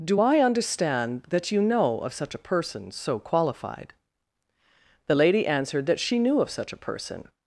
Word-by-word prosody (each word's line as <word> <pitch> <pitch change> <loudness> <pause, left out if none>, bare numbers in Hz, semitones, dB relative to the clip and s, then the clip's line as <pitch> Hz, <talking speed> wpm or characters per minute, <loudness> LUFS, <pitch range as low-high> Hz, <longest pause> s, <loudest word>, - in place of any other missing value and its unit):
Do 200 +5 +2
I 270 +8 +5
understand 150 - 0
that 175 +2 -1
you 205 -1 +2
know 210 - +2
of 125 - -7
such 145 -1 -7
a - - -10
person 130 - -4
so 105 - -4
qualified?" 160 +2 -3 1.1
The 155 - +3
lady 175 +9 +4
answered 140 -1 -1
that 170 - +1
she 245 - 0
knew 260 +4 +3
of - - 0
such - - -7
a - - -12
person. - - -9
170 Hz, 175 wpm, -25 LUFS, 135-215 Hz, 1.1 s, I